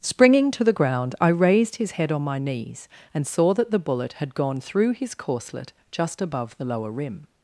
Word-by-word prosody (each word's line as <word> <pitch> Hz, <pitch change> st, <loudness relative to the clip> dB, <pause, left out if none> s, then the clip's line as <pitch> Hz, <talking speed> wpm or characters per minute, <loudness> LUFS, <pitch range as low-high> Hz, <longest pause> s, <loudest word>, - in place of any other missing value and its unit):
Springing 270 Hz, +2 st, +6 dB
to 250 Hz, -3 st, -1 dB
the 225 Hz, -1 st, +5 dB
ground, 130 Hz, -, -1 dB
I 170 Hz, -, +5 dB
raised 190 Hz, +6 st, +4 dB
his 220 Hz, -5 st, -4 dB
head 160 Hz, -4 st, -2 dB
on 150 Hz, -2 st, -1 dB
my 140 Hz, -1 st, -3 dB
knees, 130 Hz, -, -7 dB, 0.3 s
and 145 Hz, -3 st, -3 dB
saw 170 Hz, +4 st, +3 dB
that 235 Hz, +2 st, 0 dB
the 215 Hz, -, +2 dB
bullet 130 Hz, -9 st, -4 dB
had 140 Hz, -3 st, -8 dB
gone 135 Hz, -3 st, -2 dB
through 205 Hz, -, +1 dB
his 245 Hz, 0 st, -7 dB
corslet 120 Hz, -2 st, -8 dB, 0.2 s
just 170 Hz, +3 st, -4 dB
above 125 Hz, -10 st, -5 dB
the 135 Hz, -, -9 dB
lower 115 Hz, -3 st, -5 dB
rim. 145 Hz, -, -9 dB
160 Hz, 210 wpm, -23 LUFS, 135-210 Hz, 0.3 s, Springing